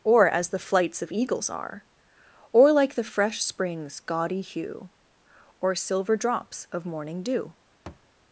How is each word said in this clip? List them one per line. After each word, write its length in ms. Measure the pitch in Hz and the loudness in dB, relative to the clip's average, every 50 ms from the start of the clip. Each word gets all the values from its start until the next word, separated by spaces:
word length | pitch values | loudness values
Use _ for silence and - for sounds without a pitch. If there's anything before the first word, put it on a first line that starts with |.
| _ | _
Or 260 | 214 233 233 196 165 | 6 6 8 8 6
as 200 | - 170 180 - | 6 2 -2 -2
the 100 | - 180 | -6 -8
flights 420 | - - 196 185 180 165 - - | -2 2 2 2 2 2 -2 -8
of 100 | 175 - | -8 -4
eagles 380 | 170 202 254 262 - - - - | -2 -2 -2 0 -2 -4 -4 -6
are. 360 | - - - - - 208 _ _ _ _ _ _ _ _ _ _ _ _ - _ | -6 -8 -8 -10 -12 -16 _ _ _ _ _ _ _ _ _ _ _ _ -18 _
Or 200 | - 226 269 294 | 6 8 8 8
like 240 | 311 285 277 269 - | 8 6 4 2 0
the 80 | - 220 | -6 -6
fresh 400 | - - - 202 220 214 - - | -4 -2 0 0 0 -2 -6 -8
spring's 560 | - - - 190 180 170 160 151 143 - - | -8 -4 -4 -4 -4 -4 -8 -10 -12 -14 -14
gaudy 420 | _ - 165 165 165 170 185 190 | _ -6 -2 -2 -2 -2 -4 -6
hue, 480 | 185 - - 165 160 - - - - 180 _ _ _ _ _ _ _ _ _ _ _ _ _ _ | -6 -6 -8 -8 -8 -8 -10 -12 -14 -18 _ _ _ _ _ _ _ _ _ _ _ _ _ _
Or 160 | 180 185 185 | -2 -2 -2
silver 420 | 180 - - 196 190 190 208 220 | -2 -4 -2 -2 -2 0 0 0
drops 500 | 214 220 240 240 - - _ - - - _ | 0 0 -2 -2 -2 -6 _ -18 -18 -14 _
of 140 | - 180 165 | -10 -8 -8
morning 380 | 180 165 156 151 151 165 180 180 | -8 -8 -8 -8 -8 -8 -8 -4
dew. 320 | 240 262 208 - - - _ _ _ _ _ _ - - _ _ _ _ _ _ _ | -4 -4 -4 -4 -8 -16 _ _ _ _ _ _ -20 -20 _ _ _ _ _ _ _